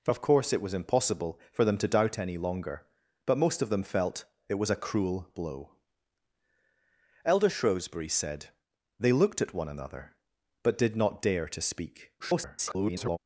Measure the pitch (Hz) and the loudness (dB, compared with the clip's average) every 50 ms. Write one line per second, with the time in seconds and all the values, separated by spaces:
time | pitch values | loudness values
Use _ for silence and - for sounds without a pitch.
0 | _ - 120 - - - 147 139 127 - 127 90 98 92 95 92 87 - - 127 | _ 0 -2 0 4 4 4 4 4 2 -2 -2 -2 -2 -4 -6 -2 2 2 2
1 | - - 104 80 87 82 80 - - _ _ - 117 107 101 101 - 104 - 107 | 2 2 -2 -2 -4 -6 -6 -10 -20 _ _ 2 4 4 4 2 2 2 4 4
2 | 110 110 - - 92 92 87 85 87 90 90 92 - 76 71 73 _ _ _ _ | 4 2 0 -4 -6 -6 -4 -4 -4 -4 -4 -4 -6 -8 -10 -10 _ _ _ _
3 | _ _ _ _ _ - 131 135 156 170 - - 131 104 107 98 95 - - 98 | _ _ _ _ _ 0 2 4 2 2 2 -2 -2 0 0 -2 -2 0 0 0
4 | 90 90 - - - _ _ _ _ _ 104 98 104 98 101 - - - - 107 | 0 0 -4 -8 -16 _ _ _ _ _ -2 -2 0 0 0 -2 -2 -2 0 0
5 | 95 92 90 92 87 _ _ - 85 80 69 67 71 - _ _ _ _ _ _ | 0 0 -2 -6 -8 _ _ -8 -8 -6 -6 -10 -12 -16 _ _ _ _ _ _
6 | _ _ _ _ _ _ _ _ _ _ _ _ _ _ _ _ _ _ _ _ | _ _ _ _ _ _ _ _ _ _ _ _ _ _ _ _ _ _ _ _
7 | _ _ _ _ _ 165 180 202 208 190 - - - 110 95 90 85 - - 85 | _ _ _ _ _ 2 4 4 4 2 2 2 2 2 2 2 -4 -6 -8 -8
8 | 80 80 - - - 76 76 73 - - _ _ _ _ _ _ _ _ _ _ | -6 -2 -2 -2 -2 -4 -6 -8 -12 -18 _ _ _ _ _ _ _ _ _ _
9 | 104 123 123 135 185 214 - - 107 - - 90 80 76 73 71 69 69 - 67 | 4 4 6 6 4 2 2 -2 -4 -2 -2 -6 -6 -6 -6 -10 -10 -10 -10 -14
10 | 71 - _ _ _ _ _ _ _ _ _ _ _ 120 113 - 123 113 107 110 | -14 -16 _ _ _ _ _ _ _ _ _ _ _ 0 2 4 0 0 2 2
11 | 110 104 - - - 107 92 87 80 - - 82 - - - - 85 - _ - | 2 2 0 0 0 2 2 2 -2 -4 -6 -6 -6 -6 -6 -6 -10 -10 _ -20
12 | - _ _ _ - - 180 170 - - - - - - - 190 196 214 180 180 | -20 _ _ _ -2 -2 -2 -2 -2 -8 -8 -8 -8 -6 -2 -2 -2 -2 -2 -4
13 | - - 170 - _ | -4 -4 -4 -4 _